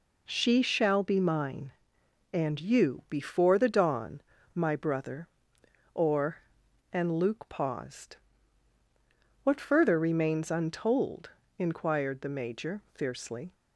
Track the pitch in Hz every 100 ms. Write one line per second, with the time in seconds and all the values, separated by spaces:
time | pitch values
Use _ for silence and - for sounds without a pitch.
0 | _ _ - - - 240 247 - 214 202
1 | 196 196 180 160 139 135 135 _ _ _
2 | _ _ _ 175 156 147 175 247 156 -
3 | _ 147 - - 180 196 247 214 170 123
4 | 110 147 _ _ _ 175 160 151 160 135
5 | 127 135 165 _ _ _ _ _ _ -
6 | 160 147 147 - _ _ _ _ _ 180
7 | 175 165 185 220 - - 139 120 135 -
8 | - - _ _ _ _ _ _ _ _
9 | _ _ _ _ - 277 - 294 285 165
10 | 165 165 160 156 156 165 165 - 220 262
11 | 175 - - _ _ - 175 160 165 151
12 | 139 135 143 139 117 117 156 208 _ -
13 | 135 123 - 117 175 _ _